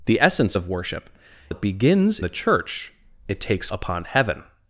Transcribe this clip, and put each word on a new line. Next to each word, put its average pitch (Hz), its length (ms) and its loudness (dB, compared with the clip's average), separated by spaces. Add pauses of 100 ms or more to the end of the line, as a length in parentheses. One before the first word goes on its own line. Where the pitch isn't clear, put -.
The 113 140 4
essence 139 380 4
of 90 140 -2
worship 90 420 -8 (380)
it - 120 -10
begins 151 600 2
the - 80 -2
church, - 640 -4 (340)
it 95 140 -4
takes - 280 -2
upon 87 340 -4
heaven. 120 400 -2 (260)